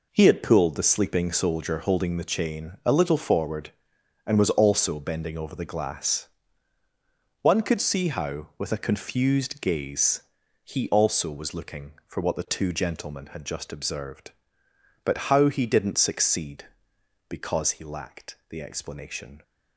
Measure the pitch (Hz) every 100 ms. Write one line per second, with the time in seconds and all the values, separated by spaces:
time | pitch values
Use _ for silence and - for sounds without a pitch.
0 | _ - 196 101 - 107 85 71 - -
1 | 95 90 87 - 90 82 78 80 - 92
2 | 87 87 - - 80 78 82 92 - 143
3 | 180 156 - 87 76 78 - _ _ _
4 | _ _ - 107 101 - 107 101 - 76
5 | 71 82 82 80 76 - 85 82 69 -
6 | - - - _ _ _ _ _ _ _
7 | _ _ _ _ 151 208 214 214 - 185
8 | 180 123 73 71 78 _ 98 104 - 104
9 | - 127 135 139 131 - 95 80 69 69
10 | - - _ _ _ _ - 135 117 104
11 | 107 - 82 71 78 85 - 73 71 -
12 | _ - 87 85 87 - 92 82 87 82
13 | 78 71 71 80 73 80 - 76 - 76
14 | 69 67 - _ _ _ _ _ _ _
15 | - - - 139 147 139 113 117 98 -
16 | - - - - 73 71 - _ _ _
17 | _ _ _ 82 - 82 76 - 78 73
18 | 62 - - - _ 82 65 - - 73
19 | 69 - 64 73 _ _ _